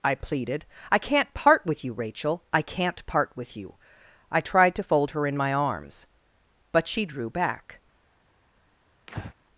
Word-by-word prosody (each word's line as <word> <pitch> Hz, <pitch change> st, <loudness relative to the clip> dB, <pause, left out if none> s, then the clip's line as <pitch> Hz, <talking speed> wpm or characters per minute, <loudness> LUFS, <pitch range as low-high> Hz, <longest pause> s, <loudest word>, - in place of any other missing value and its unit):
I 140 Hz, -1 st, +2 dB
pleaded. 135 Hz, +1 st, -5 dB, 0.3 s
"I 205 Hz, -, +7 dB
can't 280 Hz, +7 st, +1 dB
part 300 Hz, +2 st, +6 dB
with 150 Hz, -2 st, -3 dB
you, 125 Hz, -, -6 dB
Rachel, 135 Hz, +9 st, -4 dB
I 160 Hz, -1 st, +3 dB
can't 180 Hz, +2 st, -4 dB
part 150 Hz, -5 st, -1 dB
with 125 Hz, 0 st, -10 dB
you!" 100 Hz, -4 st, -14 dB, 0.5 s
I 165 Hz, -, +3 dB
tried 185 Hz, +1 st, +5 dB
to 210 Hz, -, -3 dB
fold 145 Hz, -6 st, +1 dB
her 150 Hz, -2 st, -2 dB
in 140 Hz, 0 st, -2 dB
my 140 Hz, -1 st, 0 dB
arms. 135 Hz, -, -1 dB, 0.7 s
But 165 Hz, 0 st, +3 dB
she 220 Hz, -, +3 dB
drew 135 Hz, -, -7 dB
back. -, -, -4 dB
150 Hz, 155 wpm, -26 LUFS, 130-175 Hz, 0.7 s, I